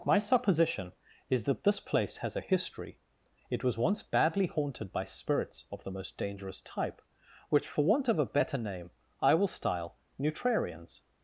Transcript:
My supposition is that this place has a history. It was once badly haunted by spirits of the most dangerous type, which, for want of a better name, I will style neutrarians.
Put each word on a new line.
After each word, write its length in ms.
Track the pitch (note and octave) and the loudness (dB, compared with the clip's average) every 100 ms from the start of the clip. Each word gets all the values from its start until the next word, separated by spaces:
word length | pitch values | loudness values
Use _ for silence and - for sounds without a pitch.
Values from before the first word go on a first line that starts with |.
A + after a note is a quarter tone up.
My 120 | - F3+ | 6 4
supposition 760 | - A#3 G#3 D3+ D#3+ - F2+ - _ - _ | 6 4 4 4 4 2 -8 -10 _ -20 _
is 140 | B2+ | 0
that 200 | G#2+ B2+ | 2 2
this 160 | - - | 2 0
place 380 | - B2+ G2+ - | 0 0 0 -2
has 180 | A#2 | -4
a 60 | G2 | -4
history. 580 | - F3+ - - F2+ - _ _ _ _ _ | 0 0 0 -6 -10 -12 _ _ _ _ _
It 140 | B2 | 0
was 140 | B2+ A2 | 0 2
once 240 | C3 G#3+ | 0 0
badly 440 | - A#2+ D3+ G3 F#3+ | 0 2 2 2 0
haunted 460 | - C#3+ - G2 | 0 -4 -4 -4
by 120 | - | -4
spirits 640 | F#2+ - - C#3+ G2 - - | -4 -6 -2 -2 -2 -8 -10
of 120 | G2+ | -10
the 80 | G2 | -8
most 260 | F#2+ F#2 - | -6 -8 -6
dangerous 440 | G2+ G2 F#2+ F#2+ | -6 -4 -8 -8
type, 400 | - - A#2+ - _ _ _ - _ | -8 -6 -6 -6 _ _ _ -20 _
which, 180 | D3 - | 0 0
for 160 | - | 0
want 240 | D3 C#4 B3 | 2 2 2
of 100 | F3 | 0
a 80 | C3+ | 0
better 320 | C#3+ C3+ C3 | 0 0 -2
name, 340 | G#2+ F#2 E2+ _ _ _ | -4 -6 -8 _ _ _
I 120 | C3+ | 2
will 140 | D#3+ G3 | 4 2
style 500 | - G#2+ F2 E2+ _ _ - | 0 -2 -2 -4 _ _ -4
neutrarians. 800 | D3 D3+ B3+ G#3+ F#2+ E2 E2 - _ _ | -4 0 0 0 -2 -6 -12 -14 _ _